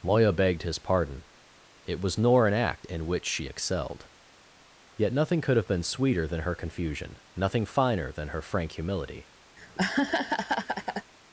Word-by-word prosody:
Moya 105 Hz, +3 st, +5 dB
begged 90 Hz, -2 st, +2 dB
his 85 Hz, 0 st, -3 dB
pardon. 85 Hz, -9 st, -1 dB, 0.6 s
It -, -, -5 dB
was 95 Hz, -3 st, 0 dB
nor 120 Hz, +1 st, +7 dB
an 100 Hz, -, +3 dB
act 120 Hz, +1 st, -1 dB
in 80 Hz, -2 st, -6 dB
which 90 Hz, +2 st, -2 dB
she -, -, -1 dB
excelled. -, -, -3 dB, 0.9 s
Yet -, -, +1 dB
nothing 155 Hz, +4 st, +2 dB
could 130 Hz, -4 st, +3 dB
have 110 Hz, -6 st, +3 dB
been 95 Hz, -4 st, 0 dB
sweeter 125 Hz, -4 st, +2 dB
than 85 Hz, 0 st, -4 dB
her 90 Hz, +1 st, -2 dB
confusion, 80 Hz, -3 st, -7 dB, 0.2 s
nothing 95 Hz, +5 st, 0 dB
finer 125 Hz, +2 st, +1 dB
than 75 Hz, -1 st, -8 dB
her 80 Hz, +1 st, -5 dB
frank 80 Hz, 0 st, -3 dB
humility. 90 Hz, +2 st, -6 dB
95 Hz, 150 wpm, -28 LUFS, 85-115 Hz, 0.9 s, nor